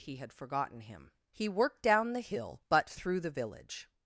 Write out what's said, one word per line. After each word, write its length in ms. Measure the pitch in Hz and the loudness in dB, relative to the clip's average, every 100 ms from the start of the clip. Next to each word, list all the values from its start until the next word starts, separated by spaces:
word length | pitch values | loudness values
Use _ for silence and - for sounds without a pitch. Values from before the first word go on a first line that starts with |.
He 140 | - | -12
had 180 | 131 120 | -12 -12
forgotten 480 | - 127 143 139 117 | -14 -4 -2 -2 -6
him. 300 | 107 98 69 _ _ | -14 -16 -18 _ _
'He 160 | - 214 | -4 -2
worked 360 | 190 269 _ | 2 0 _
down 300 | 226 214 233 | 4 6 4
the 80 | 247 | -4
hill, 420 | - 190 98 - _ | -6 -6 -6 -14 _
but 200 | 156 - | 4 4
through 300 | - 180 185 | -6 -2 -2
the 100 | 165 | -2
village. 580 | 143 113 107 - - - _ | -4 -6 -8 -14 -16 -16 _